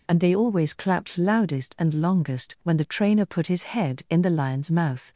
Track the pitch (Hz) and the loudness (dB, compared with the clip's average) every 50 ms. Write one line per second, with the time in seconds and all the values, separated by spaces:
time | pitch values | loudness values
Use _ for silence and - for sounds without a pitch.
0 | _ - 170 170 180 180 180 196 226 247 202 175 156 151 - - - 190 180 170 | _ 0 0 2 4 2 2 2 0 0 2 0 0 0 -2 -4 -2 0 0 0
1 | - - - 175 175 196 214 226 214 160 143 135 131 - - - 170 160 151 151 | -2 -6 -4 -2 0 2 2 2 0 0 -2 -4 -4 -6 -4 0 0 0 2 2
2 | 160 175 190 180 147 135 131 127 - - - _ _ 170 165 156 151 _ - - | 0 2 2 0 0 -2 -4 -6 -6 -10 -10 _ _ 0 0 0 0 _ -2 0
3 | 214 202 214 208 202 - - 170 160 - 180 175 - - - 240 190 135 127 131 | 2 2 4 2 0 0 -2 -4 -2 0 -2 -2 -2 -6 -4 -4 -2 -2 -4 -6
4 | - _ 165 170 180 185 170 156 139 131 131 139 143 - 165 175 170 147 127 127 | -4 _ 2 2 2 2 2 0 0 -2 -2 -4 -2 0 0 0 0 0 -2 -6
5 | - - _ | -10 -18 _